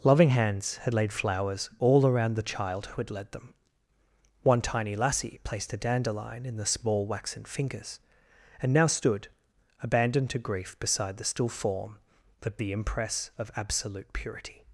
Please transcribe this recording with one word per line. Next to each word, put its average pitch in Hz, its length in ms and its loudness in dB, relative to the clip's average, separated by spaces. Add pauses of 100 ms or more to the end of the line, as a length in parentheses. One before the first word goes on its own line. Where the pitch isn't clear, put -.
Loving 143 260 10
hands 107 480 2
had 117 180 -2
laid 107 180 2
flowers 98 600 -2 (100)
all 135 260 6
around 113 300 2
the 110 140 -4
child 98 360 -4
who - 140 -8
had 110 100 -6
led 101 220 -10
them. - 220 -14 (880)
One 123 160 6
tiny 107 340 -4
lassie 120 480 -2
placed - 300 -8
a - 40 -6
dandelion 117 720 -2
in 117 80 -8
the 104 100 -6
small 107 400 0
waxen 107 380 -8
fingers - 560 -6 (640)
and 131 100 2
now 156 140 6
stood, 104 400 2 (560)
abandoned 120 480 2
to 123 80 -4
grief 98 400 -6
beside 98 380 -2
the 101 80 -10
still 120 240 -2
form 104 500 -4 (420)
that - 200 -8
the 101 160 -4
impress 110 680 -4
of 113 180 -8
absolute 104 560 -6
purity. - 600 -10